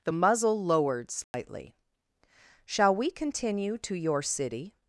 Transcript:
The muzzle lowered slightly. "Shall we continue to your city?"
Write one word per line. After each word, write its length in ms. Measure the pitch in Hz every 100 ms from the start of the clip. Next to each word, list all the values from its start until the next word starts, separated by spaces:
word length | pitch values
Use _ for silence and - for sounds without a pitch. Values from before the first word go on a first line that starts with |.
The 80 | -
muzzle 540 | 165 180 233 226 214
lowered 480 | 180 160 143 123 120
slightly. 640 | - - 123 - 98 69 _ _ _ _ _ _ _ - _
"Shall 320 | - - 202 190
we 140 | 294
continue 640 | - 302 - 226 202 202 233
to 160 | -
your 280 | 185 160 143
city?" 540 | - - 131 113 185 _